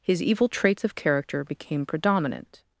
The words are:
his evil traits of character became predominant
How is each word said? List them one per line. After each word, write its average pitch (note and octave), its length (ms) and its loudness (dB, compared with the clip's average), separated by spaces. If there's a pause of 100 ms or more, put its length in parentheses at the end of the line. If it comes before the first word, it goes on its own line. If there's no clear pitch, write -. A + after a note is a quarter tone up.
his F3 200 0
evil A3+ 260 2
traits - 340 0
of G#3+ 120 -4
character C#3+ 480 0
became C#3+ 420 -6
predominant D#3+ 760 -2 (160)